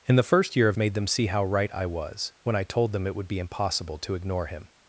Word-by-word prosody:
In 125 - +6
the 125 - +7
first 185 +7 +4
year 120 -4 +6
of 105 - -1
made 105 -2 +1
them 105 -2 -2
see 115 +3 +3
how 100 +1 0
right 100 +1 0
I 95 -1 -3
was 85 -2 -5
when 115 -3 0
I 95 - +1
told 115 +3 0
them 95 -2 -2
it 95 - -4
would 100 -2 -6
be 100 -3 -4
impossible 90 -3 -3
to 95 +4 -4
ignore 90 -1 -4
him. - - -12
100 Hz, 280 wpm, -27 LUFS, 95-110 Hz, -, the